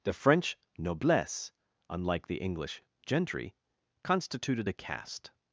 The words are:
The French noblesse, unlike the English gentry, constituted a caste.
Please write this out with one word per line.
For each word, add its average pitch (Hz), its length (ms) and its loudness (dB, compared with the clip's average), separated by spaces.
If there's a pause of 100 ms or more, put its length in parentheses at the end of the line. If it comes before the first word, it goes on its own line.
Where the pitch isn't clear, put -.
The 95 100 0
French 160 440 4 (200)
noblesse, 85 720 0 (380)
unlike 87 380 0
the 85 100 -4
English 82 440 -4 (240)
gentry, 127 480 -2 (480)
constituted 127 680 0
a 92 40 -2
caste. - 600 -10 (200)